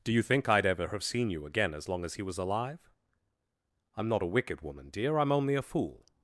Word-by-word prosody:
Do 115 Hz, -, -1 dB
you 115 Hz, 0 st, +5 dB
think 130 Hz, +4 st, +2 dB
I'd 105 Hz, -2 st, +6 dB
ever 90 Hz, -2 st, +2 dB
have 100 Hz, -2 st, -5 dB
seen 120 Hz, -2 st, 0 dB
you 80 Hz, -5 st, -6 dB
again 75 Hz, +1 st, +1 dB
as 75 Hz, -, -10 dB
long 90 Hz, -2 st, -3 dB
as 80 Hz, -, -6 dB
he 105 Hz, -, -7 dB
was 95 Hz, -1 st, -6 dB
alive? 115 Hz, -, -3 dB, 1.1 s
I'm 110 Hz, -, -3 dB
not 110 Hz, -2 st, +2 dB
a -, -, +1 dB
wicked 90 Hz, -1 st, 0 dB
woman, 70 Hz, -2 st, -12 dB
dear, 140 Hz, -, 0 dB
I'm 145 Hz, -1 st, +4 dB
only 140 Hz, 0 st, +3 dB
a 135 Hz, -, +1 dB
fool." -, -, -4 dB
105 Hz, 240 wpm, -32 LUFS, 90-125 Hz, 1.1 s, I'd